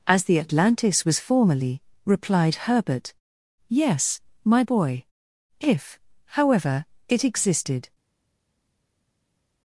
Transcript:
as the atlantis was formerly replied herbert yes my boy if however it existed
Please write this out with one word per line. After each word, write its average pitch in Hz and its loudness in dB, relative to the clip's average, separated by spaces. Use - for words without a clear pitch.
as 185 4
the 170 2
atlantis 190 0
was 156 0
formerly 143 0
replied 185 0
herbert 202 -2
yes 240 -2
my 233 4
boy 160 -2
if 247 -2
however 170 0
it 240 0
existed 156 -2